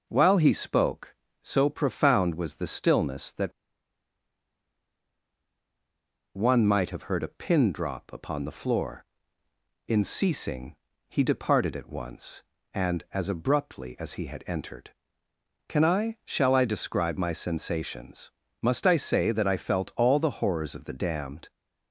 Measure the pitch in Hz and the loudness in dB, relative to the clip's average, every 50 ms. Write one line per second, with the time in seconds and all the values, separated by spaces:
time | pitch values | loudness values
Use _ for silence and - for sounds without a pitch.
0 | _ _ - 123 151 180 202 185 156 143 107 - - - - 123 92 71 62 - | _ _ 2 4 4 4 4 6 4 4 4 2 -4 0 2 2 2 2 0 -4
1 | - - _ _ _ _ _ _ _ - - 139 139 147 - - 151 131 - - | -14 -20 _ _ _ _ _ _ _ -2 2 2 2 2 2 0 -2 -2 0 2
2 | - 143 127 104 92 87 80 82 87 80 - _ 90 85 - - - 170 151 113 | 4 4 6 4 4 2 0 -2 -4 -6 -4 _ -6 -6 -6 -2 2 2 2 4
3 | 85 69 65 69 - - _ - 98 92 _ _ _ _ _ _ _ _ _ _ | 2 -2 -4 -6 -10 -10 _ -4 -6 -6 _ _ _ _ _ _ _ _ _ _
4 | _ _ _ _ _ _ _ _ _ _ _ _ _ _ _ _ _ _ _ _ | _ _ _ _ _ _ _ _ _ _ _ _ _ _ _ _ _ _ _ _
5 | _ _ _ _ _ _ _ _ _ _ _ _ _ _ _ _ _ _ _ _ | _ _ _ _ _ _ _ _ _ _ _ _ _ _ _ _ _ _ _ _
6 | _ _ _ _ _ _ _ 95 104 123 127 123 110 104 104 101 92 - 95 82 | _ _ _ _ _ _ _ 0 2 4 4 6 6 6 4 4 2 0 -2 -10
7 | - - 95 85 95 - _ _ - - 175 156 131 98 78 - 82 71 65 62 | -4 -2 -2 -2 -2 -4 _ _ -2 2 4 4 4 2 2 -2 -4 -4 -4 -6
8 | _ - - - - - 82 73 71 73 - - - 127 120 101 80 60 60 - | _ -14 -16 -14 -6 -4 -4 -4 -4 -6 -8 -6 -2 0 0 0 0 -4 -8 -12
9 | _ _ _ _ _ _ _ _ _ _ _ _ _ _ _ _ _ - 113 107 | _ _ _ _ _ _ _ _ _ _ _ _ _ _ _ _ _ 0 2 2
10 | 98 - - - 196 190 151 - - - 67 62 64 71 - _ _ _ _ _ | 2 2 0 0 2 2 0 0 -4 -4 -6 -6 -8 -12 -14 _ _ _ _ _
11 | _ _ - 139 131 139 127 - - - 143 131 95 82 67 69 67 - 76 71 | _ _ 0 0 2 2 0 -2 0 0 2 2 2 0 -4 -4 -10 -8 -8 -8
12 | 62 62 58 - - - - - _ _ _ _ _ _ - 101 92 90 87 85 | -8 -8 -10 -10 -10 -10 -10 -12 _ _ _ _ _ _ -4 -2 0 0 -2 -2
13 | - _ - 98 90 90 95 82 82 131 143 147 - _ - - 65 64 62 - | -6 _ -4 -4 -2 -2 -4 -4 0 0 0 0 0 _ -14 -12 -12 -12 -8 -8
14 | 82 - - - 85 67 71 69 - - 87 80 - - - 60 _ - _ _ | -8 -8 -6 -6 -8 -8 -8 -10 -6 -4 -4 -4 -4 -8 -14 -16 _ -20 _ _
15 | _ _ _ _ _ _ _ _ _ _ _ _ _ _ - 151 156 165 180 202 | _ _ _ _ _ _ _ _ _ _ _ _ _ _ 0 2 2 4 2 0
16 | 220 226 220 _ _ - - - 139 131 131 131 131 104 107 - - - - 104 | -2 -4 -8 _ _ -8 0 2 2 4 4 4 4 2 0 -2 -4 -2 -2 -2
17 | 85 85 80 82 90 85 82 - - 87 85 78 - - 87 80 78 - - 60 | 0 0 0 -2 -2 -2 -2 -2 -2 -2 -2 -2 -2 -2 -2 -2 -2 -6 -10 -12
18 | 62 - - - - - _ _ _ _ _ _ - 117 127 - - 190 180 151 | -14 -14 -16 -16 -16 -18 _ _ _ _ _ _ 0 0 0 2 2 2 2 2
19 | - - - 98 85 101 110 107 101 98 95 90 - - 104 92 95 - _ - | 2 0 2 2 2 2 0 2 2 0 0 -2 0 0 0 0 0 -2 _ 2
20 | 117 123 139 147 151 143 - - 123 101 87 80 78 73 - 69 67 76 69 65 | 2 4 4 2 0 -2 -2 0 0 0 0 0 -2 -4 -6 -10 -10 -10 -6 -4
21 | - 87 80 76 71 67 71 82 - - _ _ _ _ _ _ _ _ | -2 -2 -2 -2 -6 -8 -10 -14 -16 -20 _ _ _ _ _ _ _ _